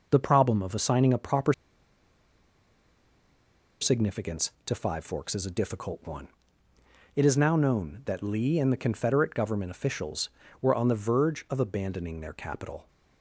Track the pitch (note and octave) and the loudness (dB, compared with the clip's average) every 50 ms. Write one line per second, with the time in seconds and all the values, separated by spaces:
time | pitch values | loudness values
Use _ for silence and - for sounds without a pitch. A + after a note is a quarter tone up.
0 | _ _ - C3+ C3+ - D3 C#3 B2+ B2+ A2+ G#2 F#2+ F#2 G2+ G#2+ - - B2+ B2+ | _ _ 2 2 4 6 4 6 6 6 2 0 0 -2 -4 -2 0 2 4 4
1 | C3+ C3 B2+ A#2 - - D3 C#3 C3+ - D3+ _ _ _ _ _ _ _ _ _ | 6 4 4 2 0 0 -2 2 2 2 0 _ _ _ _ _ _ _ _ _
2 | _ _ _ _ _ _ _ _ _ _ _ _ _ _ _ _ _ _ _ _ | _ _ _ _ _ _ _ _ _ _ _ _ _ _ _ _ _ _ _ _
3 | _ _ _ _ _ _ _ _ _ _ _ _ _ _ _ _ - - C3+ A#2 | _ _ _ _ _ _ _ _ _ _ _ _ _ _ _ _ 0 0 2 2
4 | A2 G2+ - - G2 - E2 D#2+ - - _ _ _ - A#2+ - - G#2 E2 E2 | 2 -2 -2 -4 -6 -6 -6 -6 -6 -8 _ _ _ -6 -6 -2 -2 -4 -4 -4
5 | - - F2+ D2 C2+ - - G2+ E2+ G2 F2+ - G2 - - - - G2 E2 - | -6 -6 -8 -8 -6 -6 -6 -6 -6 -4 -2 -2 -2 -2 -4 -8 -8 -8 -8 -8
6 | - D#2+ D#2 C#2+ C#2 - _ _ _ _ _ _ _ _ _ _ _ _ - - | -10 -12 -10 -10 -12 -16 _ _ _ _ _ _ _ _ _ _ _ _ -20 -20
7 | - _ _ D3 C#3 D3 C3 C#3 D3 D#3 E3 D#3+ D3 C3+ B2+ G#2+ E2+ D2 D2+ G#2+ | -20 _ _ 2 4 4 4 4 4 4 4 4 4 4 2 0 -2 -4 -10 -8
8 | C#3 - F#2+ - G2+ G2+ G#2 A2 A#2 C#3 E3 E3 C3+ C3+ B2+ - - B2+ G#2+ - | -6 -6 -4 -4 -4 -2 -2 0 0 0 0 2 2 2 0 2 0 -2 -2 0
9 | - A#2 B2+ C#3+ D#3 D#3+ - B2+ A2 G#2 A2 G2+ F#2+ F2 F2+ - - C#3 - - | 0 2 2 2 2 0 0 -4 -2 0 -2 -4 -4 -6 -8 -4 -4 -4 -4 -4
10 | F2 D2+ C#2+ - - - _ _ - - - - - C3 B2+ A2+ A#2+ B2 A#2+ G#2+ | -6 -6 -6 -8 -8 -10 _ _ -20 -20 -12 -2 0 0 2 4 2 2 2 0
11 | G2+ A2+ A#2 C3 D3 D#3+ D3+ - - _ C#3 C3 B2+ G2 F#2 G2+ F#2+ G2 F#2 F#2+ | 0 0 2 2 2 0 -2 -4 -8 _ -2 -2 -2 -2 -2 -4 -4 -4 -4 -4
12 | F2 E2 E2 D#2+ D#2 D#2 D2+ - - D#2+ - - - - - - - _ _ _ | -6 -6 -8 -8 -8 -10 -10 -10 -8 -8 -8 -8 -8 -12 -12 -12 -16 _ _ _
13 | _ _ _ _ | _ _ _ _